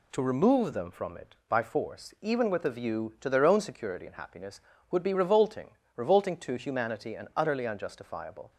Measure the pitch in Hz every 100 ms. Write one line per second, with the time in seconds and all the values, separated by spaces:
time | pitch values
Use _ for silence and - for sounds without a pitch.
0 | _ - 131 127 208 269 196 104 87 -
1 | 90 85 - _ _ 113 113 151 85 -
2 | - - 208 240 226 175 151 120 120 110
3 | 110 _ 139 131 151 208 202 123 107 90
4 | 87 - - - 98 - _ _ _ 180
5 | 185 185 180 214 208 - - _ _ -
6 | 123 196 196 165 - 123 143 131 113 107
7 | 117 95 104 - 156 139 117 104 95 -
8 | - 85 80 - 113